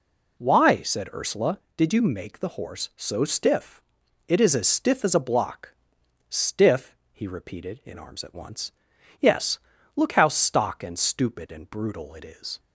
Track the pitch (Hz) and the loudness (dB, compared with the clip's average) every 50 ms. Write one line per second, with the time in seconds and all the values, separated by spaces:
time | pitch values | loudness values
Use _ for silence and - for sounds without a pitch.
0 | _ _ _ _ _ _ _ _ 120 127 156 233 311 302 - - - - - 110 | _ _ _ _ _ _ _ _ 2 4 6 6 6 6 4 2 -2 -6 -4 -4
1 | 95 - - - - - - 104 113 147 190 - _ _ _ - 160 160 220 226 | -6 -8 -10 -8 -6 -6 -4 -2 -2 -2 -2 -4 _ _ _ 0 0 2 2 2
2 | 240 180 110 98 90 107 - - - 175 - - 87 - 87 - - - _ - | 2 2 0 -2 -8 -12 -10 -8 -8 -8 -6 -8 -10 -10 -8 -10 -10 -10 _ -10
3 | - - 104 107 143 156 - - - 240 285 - - - - - _ _ _ _ | -8 -4 -2 0 0 0 -2 2 2 2 2 2 -2 -10 -20 -20 _ _ _ _
4 | _ _ _ _ _ - 160 190 233 185 139 120 98 - - - _ 247 269 262 | _ _ _ _ _ -2 2 4 4 4 2 2 2 0 0 2 _ 0 0 2
5 | - 190 - 165 131 - 117 120 104 - - _ - - _ _ _ _ _ _ | 0 0 0 0 0 2 0 0 0 0 -6 _ -20 -20 _ _ _ _ _ _
6 | _ _ _ _ _ _ - - - - - - 196 180 127 127 - - _ _ | _ _ _ _ _ _ -6 -4 -4 -4 4 6 6 6 6 4 -2 -12 _ _
7 | _ _ _ _ 110 95 92 85 _ - - 87 85 90 107 139 _ 110 90 87 | _ _ _ _ -10 -10 -10 -12 _ -12 -14 -10 -10 -10 -12 -12 _ -18 -18 -16
8 | 80 - - - - - - 87 80 - 113 - - - _ _ _ _ _ _ | -18 -16 -14 -14 -14 -12 -14 -16 -14 -14 -10 -10 -12 -12 _ _ _ _ _ _
9 | _ - - _ - 233 - - - - - - _ _ _ _ _ _ _ - | _ -20 -6 _ 4 4 4 4 -4 -6 -6 -8 _ _ _ _ _ _ _ -2
10 | 311 - - - 160 156 - - - - - 139 110 95 - _ - - 85 - | -2 2 4 4 4 4 4 0 0 2 2 0 0 0 -6 _ -10 -8 -4 -4
11 | - - - - 131 113 - - 82 _ 80 78 82 _ - 107 107 110 95 85 | -4 -4 0 -2 -2 -2 -2 -8 -14 _ -14 -16 -16 _ -8 -6 -6 -6 -6 -8
12 | 78 71 78 80 76 80 82 - - - - - _ _ | -12 -14 -14 -16 -18 -18 -20 -14 -12 -12 -12 -12 _ _